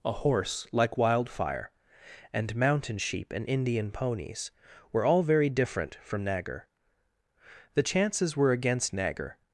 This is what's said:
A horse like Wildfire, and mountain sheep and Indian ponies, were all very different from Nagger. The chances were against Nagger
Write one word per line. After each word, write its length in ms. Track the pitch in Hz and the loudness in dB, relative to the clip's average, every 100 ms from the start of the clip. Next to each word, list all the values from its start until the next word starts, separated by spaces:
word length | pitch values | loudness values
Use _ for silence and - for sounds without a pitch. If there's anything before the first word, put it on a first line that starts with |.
A 100 | - | -4
horse 540 | 110 147 113 - - - | 0 2 2 0 -8 -4
like 260 | 120 117 - | 0 2 4
Wildfire, 720 | 113 117 120 - 80 65 53 _ _ - - - - | 4 4 0 -2 -2 -2 -8 _ _ -20 -20 -20 -8
and 220 | 110 110 | -4 -2
mountain 420 | 113 131 147 - 104 | 2 2 2 -2 -6
sheep 340 | - 95 95 | -4 -6 -4
and 140 | - 117 | -6 -2
Indian 460 | 135 127 117 107 | 0 2 0 -2
ponies, 580 | - 127 110 76 - - _ - - _ | -4 -4 -4 -6 -10 -12 _ -20 -20 _
were 100 | 113 | 0
all 180 | 117 175 | 4 4
very 280 | 156 156 147 | 4 4 4
different 460 | 127 127 - 78 - | 2 0 -2 -6 -10
from 280 | - 104 | -8 -4
Nagger. 420 | 101 95 82 64 - _ _ _ _ _ _ _ - - _ | -2 -4 -6 -12 -14 _ _ _ _ _ _ _ -20 -20 _
The 80 | - | -2
chances 520 | 139 185 208 - 175 | 2 2 0 0 -2
were 180 | 147 139 | 2 2
against 420 | 123 123 123 - | 4 2 0 -2
Nagger 440 | 95 90 73 67 - _ | -2 -2 -2 -8 -10 _